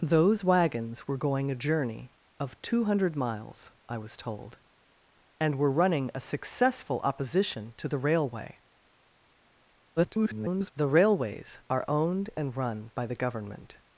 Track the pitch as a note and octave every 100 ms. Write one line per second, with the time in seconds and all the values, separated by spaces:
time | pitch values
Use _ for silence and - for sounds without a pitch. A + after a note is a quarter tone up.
0 | D3 D#3+ F3 A3 F#3 F3+ E3+ A#2 A2+ A#2
1 | - C3+ D3 C3+ C#3 B2+ C#3+ D#3+ B2+ A2+
2 | B2 _ _ _ C#3 - - A#3 G#3+ G3+
3 | F#3 D3+ B2 G#2+ A2+ - - _ - A#2
4 | G#2+ - A#2+ G#2+ A2+ A#2 _ _ _ _
5 | _ _ _ _ D#3 C#3 C#3+ C3+ F#3 D#3
6 | C3 B2+ - C#3+ - - B3+ B3+ - C3+
7 | C3 - C3 E3 G3+ - A2 - C#3 C3+
8 | C#3+ E3 C#3 A2+ - - _ _ _ _
9 | _ _ _ _ _ _ _ _ _ E3
10 | E3+ A3 A3 G#2+ A2 F#3 F#3+ - C#3+ D3+
11 | G#3 F#3+ A2 - - - _ C3 - D3+
12 | D#3+ F#3+ G3 - C#3+ B2 B2+ G#2+ G#2+ -
13 | A#2+ B2 B2+ A#2 G#2 - - - _